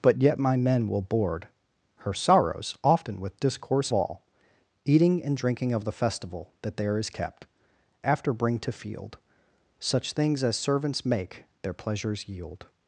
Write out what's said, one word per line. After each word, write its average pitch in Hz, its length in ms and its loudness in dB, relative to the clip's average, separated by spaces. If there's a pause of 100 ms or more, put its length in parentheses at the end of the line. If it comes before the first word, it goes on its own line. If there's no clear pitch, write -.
But 127 200 4
yet 139 180 4
my 131 180 2
men 127 300 2
will 101 140 0
board 95 460 -2 (500)
Her 101 160 -6
sorrows - 720 2
often 135 360 2
with 95 200 -8
discourse 135 540 0
all, 95 300 0 (640)
Eating 170 380 4
and 143 140 0
drinking 123 360 0
of 107 120 -2
the 107 80 -2
festival 90 580 -4 (100)
That - 160 -6
there 104 220 0
is 110 100 -4
kept, - 380 -8 (560)
after 143 300 0
bring 117 280 0
to - 120 -4
field 104 460 -12 (600)
Such - 320 -2
things 151 320 0
as 113 120 2
servants 143 480 -2
make 113 400 -2 (180)
their 92 120 -4
pleasures 104 540 -4
yield." 87 380 -12 (220)